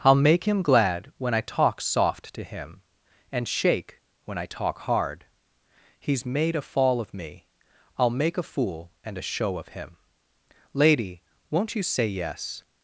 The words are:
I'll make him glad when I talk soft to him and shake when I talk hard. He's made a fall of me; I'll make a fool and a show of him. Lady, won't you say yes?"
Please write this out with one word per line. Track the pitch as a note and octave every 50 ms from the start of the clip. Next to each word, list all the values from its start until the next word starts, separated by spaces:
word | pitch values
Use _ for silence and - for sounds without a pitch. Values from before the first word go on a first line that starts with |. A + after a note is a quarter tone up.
| -
I'll | C3+ C3+
make | C#3 C#3 D3 E3 E3+ -
him | G#3 G#3 G3+
glad | F3 - C3 A#2+ G#2+ F#2+ F2 F2 F#2+ D3 _
when | _ C3 B2 A#2
I | A2
talk | - - - - D#3 B2 A2 -
soft | - - - B2 G2+ E2+ - - - - -
to | - G2
him | - - F#2+ E2+ E2 F2 G2 _ _ _ _ _ _ _ _ _ _
and | - B2 A#2+
shake | - - - - F#3 C#3 F#2 - - - _ _ _ _ _ _
when | - G2+
I | F2+ F2
talk | - - - G#2 F2 D#2+ -
hard. | - - A#2+ G#2+ E2+ D2 D2+ - - _ _ _ _ _ _ _ _ _ _ _ _ _ _ _
He's | - - C#3 B2 -
made | B2+ B2+ C#3+ D#3+ E3 E3
a | D3+
fall | - - - C#3 C3 C3 B2+ A#2+
of | A2 - -
me; | G2 E2+ D2+ D#2 F2 _ _ _ _ _ _ _ _ _ _ _
I'll | - B2+ A#2+
make | A#2+ B2+ D3 E3 -
a | - -
fool | - - - B2 G2 E2+ D#2+ E2 E2+ _ _ _
and | A2 G2+
a | F2+
show | D#2 - - - A2+ G2+ F#2
of | E2+ D#2+ -
him. | - F#2+ D#2 D#2+ F2 _ _ _ _ _ _ _ _ _ _ _ _ _ _ _ -
Lady, | C#3 D3 D#3+ D3+ C3 G#2+ F#2 F2+ F2 _ _ _ _ _ _
won't | D3+ E3+ A3 G#3+ -
you | G#3+ F#3
say | - - - A#2
yes?" | G#2+ G2 F#2 E2+ D#2 D2+ - - - - - _ _ _ _